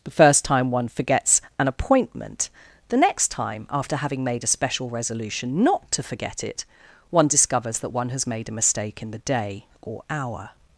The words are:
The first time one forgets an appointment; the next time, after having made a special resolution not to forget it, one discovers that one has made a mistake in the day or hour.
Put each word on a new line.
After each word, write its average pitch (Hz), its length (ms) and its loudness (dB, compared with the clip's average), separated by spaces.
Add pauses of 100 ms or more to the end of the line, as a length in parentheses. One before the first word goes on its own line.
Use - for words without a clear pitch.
The - 80 -12
first 147 320 8
time 127 280 2
one 123 160 0
forgets - 540 2 (180)
an 135 80 2
appointment; 123 840 0 (400)
the 240 80 0
next 359 320 2
time, 107 420 -6
after 143 260 -2
having 139 260 -4
made 120 200 -2
a - 40 -2
special 127 420 -2
resolution 117 760 -4
not - 280 2
to - 100 -2
forget - 420 -8
it, - 220 -8 (460)
one 160 160 6
discovers 120 520 2
that 127 100 -6
one 123 200 -4
has 131 160 -4
made 113 240 -6
a 113 40 -8
mistake 110 480 -2
in 110 100 -10
the 110 80 -12
day 104 460 -4 (160)
or - 280 -10
hour. 120 420 -8 (280)